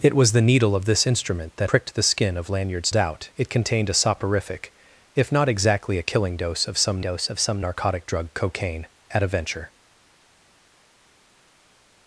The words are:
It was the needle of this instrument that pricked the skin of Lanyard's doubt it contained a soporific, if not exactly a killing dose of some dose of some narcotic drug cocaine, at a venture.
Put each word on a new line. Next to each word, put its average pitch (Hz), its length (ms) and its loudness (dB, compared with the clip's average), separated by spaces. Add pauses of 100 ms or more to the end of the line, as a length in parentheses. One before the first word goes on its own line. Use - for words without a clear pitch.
It 143 140 4
was 127 160 6
the 117 100 4
needle 113 340 4
of 98 100 -2
this 107 200 2
instrument 87 520 -2
that 98 120 -2
pricked - 300 0
the 110 80 -2
skin 98 340 0
of 85 140 -6
Lanyard's 95 420 -2
doubt 90 480 0
it 131 140 -4
contained 110 400 0
a 90 40 -2
soporific, 98 800 -2 (400)
if 131 160 0
not 143 200 2
exactly 101 480 0
a 85 100 -4
killing 92 300 0
dose 85 280 -4
of 101 120 -6
some 95 240 0
dose 90 260 -4
of 107 120 -8
some 101 220 -2
narcotic 90 440 -2
drug 85 280 -4
cocaine, 85 540 -4 (240)
at 104 120 2
a 98 40 2
venture. 82 440 -4 (2250)